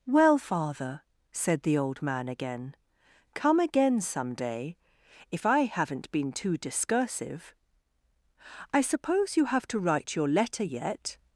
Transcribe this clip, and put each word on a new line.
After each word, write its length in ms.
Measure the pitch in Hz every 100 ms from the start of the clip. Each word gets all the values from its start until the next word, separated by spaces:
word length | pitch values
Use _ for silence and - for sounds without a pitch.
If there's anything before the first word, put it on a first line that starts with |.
| -
"Well, 300 | 294 320 294
father," 640 | - 175 156 143 131 143 _ _ _
said 320 | - - 160
the 140 | 160 147
old 240 | 135 135
man 260 | 147 131 127
again, 480 | 123 131 123 127 - _ _ _ _ _
"come 260 | - 294 330
again 420 | 339 269 269 240
some 320 | 175 147 123
day, 440 | 120 123 117 139 175 _ _ _ - -
if 140 | 170
I 160 | 214 277
haven't 500 | 262 - 151 135 -
been 200 | 156 139
too 260 | - 196 165
discursive. 960 | - - - 233 247 - 123 151 - _ _ _ _ _ _ _ _ _ - - -
I 80 | 285
suppose 560 | 262 302 - 370 392 -
you 80 |
have 220 | 277 262 -
to 120 | 226
write 360 | 175 151 -
your 120 | 170 147
letter 360 | 160 233 -
yet?" 540 | 190 120 170 - - - _